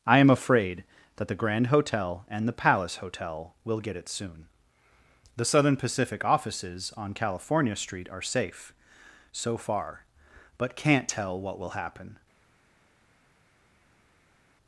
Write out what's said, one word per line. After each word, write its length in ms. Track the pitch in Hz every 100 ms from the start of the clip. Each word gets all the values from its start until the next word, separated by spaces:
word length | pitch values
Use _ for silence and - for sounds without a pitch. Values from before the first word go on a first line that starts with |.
| -
I 100 | 127
am 140 | 139
afraid 520 | 123 - 123 95 90 - _ _ -
that 120 | 107
the 80 | 104
Grand 300 | 113 107 120
Hotel 580 | 151 147 110 90 90 -
and 180 | 107 113
the 60 |
Palace 420 | - 160 117 87 -
Hotel 560 | 92 - 90 80 78 _ 113
will 160 | 110
get 160 | 104 87
it 100 | -
soon. 380 | - 98 80 82 _ _ _ _ _ _ _ _ -
The 80 |
Southern 320 | 117 151 143 135
Pacific 480 | 120 - 123 101
offices 720 | 107 147 110 - 92 90 - -
on 160 | 101
California 640 | 98 110 90 - 156 127 101
Street 320 | - 92 90
are 120 | 92
safe, 520 | - 131 90 - - _ _ - - - _
so 240 | - 117 117
far, 460 | - 104 78 76 _ _ _ - - -
but 200 | 123 -
can't 320 | 151 139 120
tell 320 | - 98 92
what 180 | 98 90
will 120 | 87
happen. 500 | 101 85 - 92 104 _ _ _ _ _ _ _ _ _ _ _ _ _ _ _ _ _ _ _ _ _ _ _ _